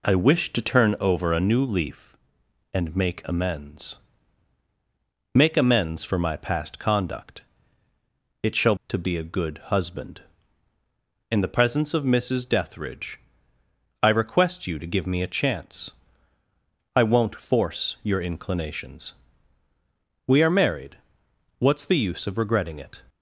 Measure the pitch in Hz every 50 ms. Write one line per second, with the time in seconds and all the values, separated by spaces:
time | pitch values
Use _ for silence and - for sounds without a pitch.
0 | - - 98 92 90 127 170 170 - - - - - - - 127 117 104 104 -
1 | 101 98 92 80 87 85 82 82 92 101 113 123 135 127 104 92 80 69 - -
2 | - _ _ _ _ _ _ _ _ _ _ _ _ _ - 95 87 80 78 95
3 | 95 90 87 - - - 87 87 90 92 85 73 73 71 73 - - - - _
4 | _ _ _ _ _ _ _ _ _ _ _ _ _ _ _ _ _ _ _ _
5 | _ _ _ _ _ _ _ 127 147 160 156 156 131 123 123 110 87 80 80 82
6 | - - 98 90 87 82 76 - - - 92 80 71 - - - - 110 107 104
7 | 95 82 57 55 - - _ - _ _ _ _ _ _ _ _ _ _ _ _
8 | _ _ _ _ _ _ _ _ - 110 - - - 117 104 - _ - - 95
9 | 87 95 87 82 80 82 - 95 85 80 76 - - - 104 98 87 82 87 -
10 | - - 78 - - _ _ _ _ _ _ _ _ _ _ _ _ _ _ _
11 | _ _ _ _ _ _ 120 104 95 87 - 120 123 120 - 147 151 147 - 156
12 | 139 131 123 123 120 - 127 127 123 - 117 101 85 - - 87 76 67 62 -
13 | - - - - _ _ _ _ _ _ _ _ _ _ _ _ _ _ _ _
14 | - 110 107 113 110 - - 175 180 175 - - - 90 82 73 80 87 95 95
15 | 82 92 90 90 92 90 - - - 139 113 82 - _ - - - - _ _
16 | _ _ _ _ _ _ _ _ _ _ _ _ _ _ _ _ _ _ _ 131
17 | 117 107 117 120 117 104 - - - - 131 117 98 82 - - - - - _
18 | - 104 95 95 87 90 85 82 - - 92 87 80 76 73 - - 67 69 -
19 | - - - _ _ _ _ _ _ _ _ _ _ _ _ _ _ _ _ _
20 | _ _ _ _ _ - 131 147 160 160 175 202 175 110 80 71 67 69 - _
21 | _ _ _ _ _ _ _ _ _ _ _ _ 123 131 147 - - - 185 151
22 | 110 92 85 - - 104 95 113 113 101 113 104 87 82 78 73 67 - - -
23 | - _ _ _